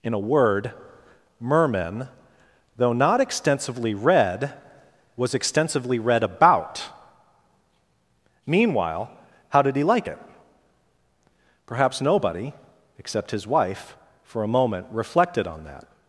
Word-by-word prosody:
In 115 - -4
a 105 - -2
word, 100 -1 +1 0.7
Merman, 125 - 0 0.7
though 125 -1 +2
not 140 - +3
extensively 140 - -1
read, 140 - +2 0.6
was 125 +1 -2
extensively 140 -3 0
read 115 0 +1
about. 110 - +4 1.7
Meanwhile, 175 - +1 0.4
how 140 - +6
did 135 -1 -1
he 140 - +1
like 225 +4 +2
it? - - -10 1.5
Perhaps - - -1
nobody, - - 0 0.4
except - - -7
his - - -6
wife, - - -2 0.3
for 110 - -6
a - - -4
moment 115 -6 0
reflected 175 - 0
on 80 -2 -12
that. 70 -3 -18
125 Hz, 110 wpm, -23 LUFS, 110-150 Hz, 1.7 s, how